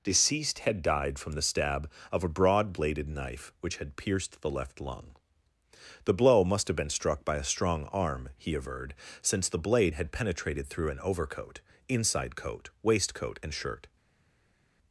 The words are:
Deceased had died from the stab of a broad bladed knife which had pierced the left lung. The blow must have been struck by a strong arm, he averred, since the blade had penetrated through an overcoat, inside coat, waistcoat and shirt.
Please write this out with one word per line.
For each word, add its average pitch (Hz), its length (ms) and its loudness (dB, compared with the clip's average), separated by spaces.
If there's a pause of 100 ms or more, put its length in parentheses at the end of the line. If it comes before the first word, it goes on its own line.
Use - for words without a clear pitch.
Deceased 143 560 2
had 104 220 0
died 73 380 0
from 80 140 -8
the 73 100 -2
stab 73 480 -2 (200)
of 90 120 0
a 90 60 0
broad 95 440 4
bladed 76 340 -2
knife 67 540 -8
which - 160 -6
had 73 180 -10
pierced - 460 -4
the 78 80 -2
left 67 320 -6
lung. 62 300 -10 (920)
The 107 80 4
blow 117 300 8
must 95 240 2
have 85 100 0
been 73 120 -2
struck - 340 -2
by 76 120 0
a 71 80 -4
strong 82 420 0
arm, 71 500 -2
he - 200 -4
averred, 65 400 -8 (260)
since - 280 0
the 90 100 -2
blade 98 360 4
had 80 180 -6
penetrated 80 560 -4
through 80 220 -2
an 67 100 -6
overcoat, - 600 -4 (300)
inside 110 460 0
coat, - 340 -8 (120)
waistcoat 101 600 0
and 78 100 -8
shirt. - 380 -8 (1000)